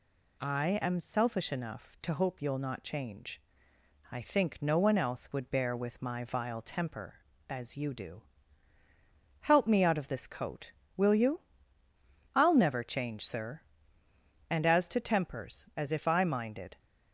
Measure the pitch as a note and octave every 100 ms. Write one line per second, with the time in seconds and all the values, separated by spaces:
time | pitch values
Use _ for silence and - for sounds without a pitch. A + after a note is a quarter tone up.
0 | _ _ _ _ C3+ C#3+ D#3 G3+ F3 F3+
1 | - G#3+ A#3 F#3+ - B2+ A#2 A2 - -
2 | - C#3+ F#3 - C#3+ C3+ C3+ B2+ - D3
3 | B2+ F#2+ - - _ _ _ _ _ _
4 | - A#2+ - G3 F3 - D3 D#3+ G#3 G#3
5 | B2+ B2 - C#3 C3 C#3 B2 A#2+ A#2+ -
6 | B2+ A#2+ A#2+ B2+ A#2+ A#2 - - E3+ A2
7 | F#2+ - _ _ - C3+ A#2+ C#3+ D3 B2
8 | F2+ F2+ _ _ _ _ _ _ _ _
9 | _ _ _ _ - D4+ A3 G#3 F3 D3+
10 | C3+ C3 - - A2 - - _ _ -
11 | G3+ G#3+ B3 E4 _ _ _ _ _ _
12 | _ _ _ B3+ D#4+ D#4 E3 B2 - C#3
13 | A#2+ G#2+ - A#2 A2 C#3+ _ _ _ _
14 | _ _ _ _ _ E3 D#3+ E3+ - B3
15 | - G#3+ F3 A#2 F2+ - - - C#3+ D3+
16 | - E3+ F#3 C3 A2+ G#2+ F#2 - _ _
17 | _